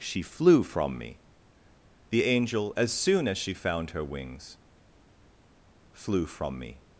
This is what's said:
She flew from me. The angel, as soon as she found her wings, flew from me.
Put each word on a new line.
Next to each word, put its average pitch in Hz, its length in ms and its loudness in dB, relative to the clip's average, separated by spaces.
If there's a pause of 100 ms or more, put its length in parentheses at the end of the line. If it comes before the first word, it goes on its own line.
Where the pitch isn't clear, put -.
She 92 200 -4
flew 160 400 6
from 71 340 -2
me. 58 240 -14 (880)
The 113 140 2
angel, 117 540 0
as 117 160 0
soon 185 340 2
as 95 100 0
she - 160 -6
found 85 380 -2
her 78 140 -4
wings, 69 520 -10 (1400)
flew 92 320 0
from 69 340 -6
me. 62 220 -14 (180)